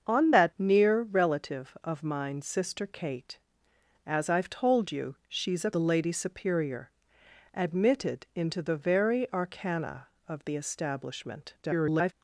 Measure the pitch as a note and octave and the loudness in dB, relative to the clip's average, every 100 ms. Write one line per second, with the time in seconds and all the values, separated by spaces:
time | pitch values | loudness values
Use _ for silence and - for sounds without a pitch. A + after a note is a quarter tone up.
0 | - A#3+ D#4+ A#3+ E3+ - G3 G3 G#3 A3 | 0 2 6 6 6 2 4 6 6 4
1 | A3+ F#3+ F3 D3 - C3+ C3 - - D#3 | 2 2 2 2 -2 -8 -8 -10 -8 -4
2 | D#3 C#3+ C#3 C#3+ - - F3 - G3+ - | -4 -4 -4 -6 -4 -4 -4 -6 -10 -6
3 | D#3+ B2+ - - _ _ _ _ _ _ | -6 -6 -12 -20 _ _ _ _ _ _
4 | - D3+ D3+ F3 F#3 - B3+ B3+ G#3+ C#3 | -2 -2 2 0 0 0 4 4 2 -4
5 | C3 - _ - - F3+ G#3+ F3 E3 E3 | -6 -10 _ -6 -2 -2 0 0 2 2
6 | E3 E3+ F3+ - F#3+ F3 D3 B2+ C3 _ | 0 -4 -6 -6 -2 0 -2 -6 -12 _
7 | _ _ - - _ - F3 F3 G#3+ C4+ | _ _ -20 -20 _ -4 -2 2 2 2
8 | D#3+ B2 - - E3 F3 D#3+ D#3 E3+ F#3 | -2 -6 -8 -4 -2 -2 -4 -2 2 2
9 | G#3+ B3 B3 F#3 F3+ - F#3+ E3+ B2 C3 | 2 0 -2 -4 -4 -6 -4 -4 -4 -10
10 | - _ - D3+ - D3 D3 - D#3 C#3 | -18 _ -12 -10 -6 -6 -6 -6 -4 -4
11 | C3 - B2 A2 - _ - E3 D#3 D#3 | -8 -10 -12 -12 -16 _ -2 0 2 2
12 | F3+ _ | 2 _